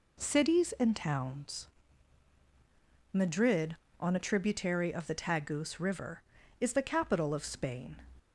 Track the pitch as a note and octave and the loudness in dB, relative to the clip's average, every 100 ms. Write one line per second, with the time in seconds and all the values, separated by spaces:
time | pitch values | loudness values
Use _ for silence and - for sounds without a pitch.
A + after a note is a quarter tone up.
0 | _ - - C#4+ C#4+ E4+ E4 - A#3 G#3 | _ -10 2 4 6 4 4 2 2 2
1 | - C#3 C3 C#3 C#3+ - - _ _ _ | 0 -2 -2 -8 -10 -12 -12 _ _ _
2 | _ _ _ _ _ _ _ _ _ _ | _ _ _ _ _ _ _ _ _ _
3 | _ F#3+ F#3 D#3+ B3 F3+ D#3+ D#3+ _ _ | _ 0 2 4 4 4 0 -6 _ _
4 | E3+ F3+ - G#3 G#3 G3+ F3+ F3 F3 - | 0 0 2 2 2 0 0 0 0 -4
5 | D#3 D#3 - E3 D3 D3+ D#3 - F#3 F#3+ | -6 -6 0 -2 0 -4 -4 -4 -2 -2
6 | - E3 _ - - _ A#3+ C#4 C4+ D#4+ | -8 -12 _ -20 -20 _ 0 0 0 -2
7 | E4 E3+ D3+ D3 - - C3+ B2 - - | 2 0 2 -2 -4 -6 -6 -6 -10 -14
8 | - - _ | -18 -20 _